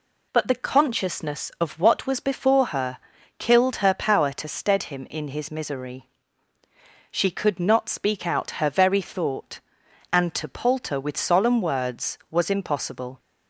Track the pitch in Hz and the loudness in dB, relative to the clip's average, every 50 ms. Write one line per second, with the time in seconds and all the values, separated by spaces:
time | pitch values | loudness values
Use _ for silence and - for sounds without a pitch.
0 | _ _ _ _ _ _ - 240 - 208 254 - - - - 262 254 269 226 - | _ _ _ _ _ _ -2 0 2 2 -2 -2 -2 2 4 4 4 4 0 -2
1 | - 180 - - - 151 147 - - - - _ 170 151 - 160 170 226 - - | -4 -4 -4 -4 -6 -6 -6 -6 -10 -12 -4 _ -4 -4 -2 4 4 4 4 4
2 | - 262 269 - _ 277 262 - - 262 269 269 262 - - 135 131 127 127 - | 0 -4 -4 -2 _ -4 -4 2 2 4 4 4 2 2 -2 -2 -4 -4 -6 -10
3 | _ _ _ _ - _ _ _ - - 240 240 247 262 240 - 202 196 185 - | _ _ _ _ -20 _ _ _ 2 4 4 6 4 2 0 2 2 2 2 2
4 | - - 214 180 147 139 139 - - 151 - - - 208 196 196 - - 139 135 | 2 2 4 4 4 2 0 -6 -10 -10 -10 -4 0 2 2 2 0 -6 -8 -10
5 | 131 - - 156 151 143 131 151 147 - 156 156 151 - 147 131 127 127 127 131 | -10 -8 -6 -6 -6 -4 -6 -6 -8 -6 -8 -8 -6 -6 -6 -6 -6 -8 -10 -12
6 | _ _ _ _ _ _ _ _ _ _ _ _ _ _ _ _ _ - _ _ | _ _ _ _ _ _ _ _ _ _ _ _ _ _ _ _ _ -20 _ _
7 | _ _ - - - 185 - - - 214 180 - 175 185 220 226 - - - - | _ _ -6 -2 -2 -2 -2 0 0 0 0 2 2 2 2 2 0 -4 -10 -4
8 | - 208 214 - - 175 156 135 - - - - 151 147 - - 185 190 190 202 | -2 -4 -4 -2 -4 -2 -2 -2 -4 -4 -4 -2 -2 0 4 4 4 4 2 0
9 | - - - 190 170 143 135 131 _ _ - - _ _ _ _ _ _ _ _ | -2 -4 -6 -2 -2 -2 -2 -4 _ _ -18 -18 _ _ _ _ _ _ _ _
10 | _ _ - 180 175 170 _ - - 143 _ - - 240 262 254 - - 147 139 | _ _ 0 2 2 0 _ -6 -8 -8 _ -2 0 0 0 0 -2 -4 -4 -4
11 | 135 147 143 - - - 175 185 208 240 247 233 196 165 139 131 127 127 123 - | -4 -4 -6 -4 0 2 4 4 4 4 2 2 0 0 -2 -2 -2 -4 -4 -6
12 | - - - _ _ _ 160 170 170 - 196 196 190 - 151 139 - - 131 127 | -8 -8 -8 _ _ _ 0 0 0 2 -2 -2 0 -2 -4 -4 -2 -8 -8 -8
13 | 127 127 135 - _ _ _ _ _ | -8 -10 -10 -14 _ _ _ _ _